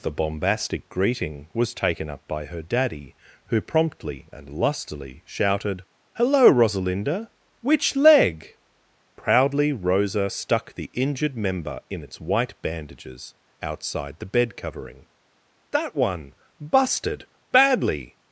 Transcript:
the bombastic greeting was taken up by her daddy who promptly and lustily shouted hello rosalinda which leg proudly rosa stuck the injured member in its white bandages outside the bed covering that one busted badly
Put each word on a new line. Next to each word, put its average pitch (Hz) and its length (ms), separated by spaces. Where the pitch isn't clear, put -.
the 85 100
bombastic 80 760
greeting 80 640
was 117 220
taken 85 340
up 73 180
by 76 180
her 82 180
daddy 82 520
who 110 140
promptly 78 680
and 71 180
lustily 73 760
shouted 98 580
hello 262 340
rosalinda 110 840
which 294 380
leg 240 600
proudly 139 560
rosa 98 580
stuck - 440
the - 200
injured 139 420
member 90 440
in 85 140
its - 160
white 101 420
bandages 71 720
outside 76 600
the 98 120
bed 123 240
covering 69 520
that 294 240
one 90 400
busted 156 680
badly 151 680